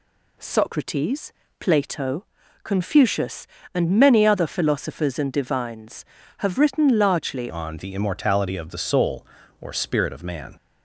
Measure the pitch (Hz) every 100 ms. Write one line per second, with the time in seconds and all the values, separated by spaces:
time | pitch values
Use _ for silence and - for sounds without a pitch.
0 | _ _ _ _ - - - - - 147
1 | 160 285 - _ _ _ - 151 - -
2 | 135 147 _ _ _ _ - 196 - 294
3 | 254 - 127 - - - - 175 170 196
4 | 277 226 214 202 165 - 151 143 - -
5 | 147 131 143 143 127 131 120 113 110 -
6 | - - - _ 196 180 294 - 294 220
7 | 208 170 - 131 120 82 80 80 98 95
8 | 104 92 107 101 95 95 80 - - 139
9 | 92 65 _ - - _ - - - 117
10 | 85 69 90 82 62 - _ _